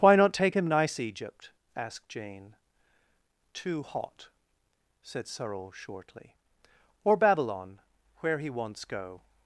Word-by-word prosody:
"Why 200 0 +12
not 200 0 +8
take 190 0 +3
him 195 -3 +2
nice 155 -1 +3
Egypt?" 110 -7 -8 0.2
asked - - -8
Jane. 100 -1 -12 1.0
"Too 165 -5 -4
hot," - - -9 0.7
said - - -8
Cyril 95 -2 -8
shortly. - - -15 0.7
"Or 210 +1 +7
Babylon, 100 - +3 0.4
where 160 -1 0
he 150 0 -6
wants 115 -4 -7
go?" 90 -2 -9
140 Hz, 120 wpm, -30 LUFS, -, 1.0 s, Why